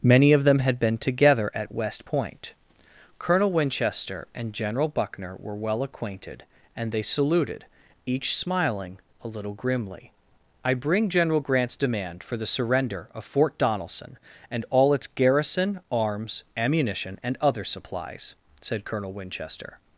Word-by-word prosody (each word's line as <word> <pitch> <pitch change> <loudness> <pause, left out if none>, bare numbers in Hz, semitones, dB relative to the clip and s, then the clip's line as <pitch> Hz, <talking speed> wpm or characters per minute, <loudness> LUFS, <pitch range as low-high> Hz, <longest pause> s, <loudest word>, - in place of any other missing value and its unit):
Many 130 +3 +9
of 145 -1 +6
them 140 -1 +7
had 130 -2 +1
been 115 -1 +2
together 130 -3 +4
at - - -6
West - - -3
Point. - - -4 0.6
Colonel 190 +3 +3
Winchester 150 -6 -1
and 115 -2 -7
General 110 +8 -1
Buckner 95 - -5
were 105 0 -9
well 110 +3 -2
acquainted 115 -8 -9 0.3
and 115 -1 -4
they 110 -1 -1
saluted, 150 +6 +1 0.4
each 130 +1 +1
smiling 110 - -1 0.3
a - - -4
little 105 -2 -7
grimly. 115 -4 -4 0.5
"I 130 - +3
bring 165 - +1
General 170 -4 +3
Grant's 130 -3 +1
demand 100 -10 -3
for 120 - -5
the 110 -1 -5
surrender 125 -5 0
of - - -11
Fort - - +1
Donelson, - - -1 0.3
and 115 -2 -4
all 135 +2 +6
its 140 - 0
garrison, 150 +9 +2
arms, 110 -2 -2
ammunition, 115 - 0
and 125 +1 -3
other 135 -9 +2
supplies," - - -6 0.2
said 105 +7 -5
Colonel 100 -3 -5
Winchester. 95 -2 -9
125 Hz, 145 wpm, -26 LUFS, 105-145 Hz, 0.6 s, Many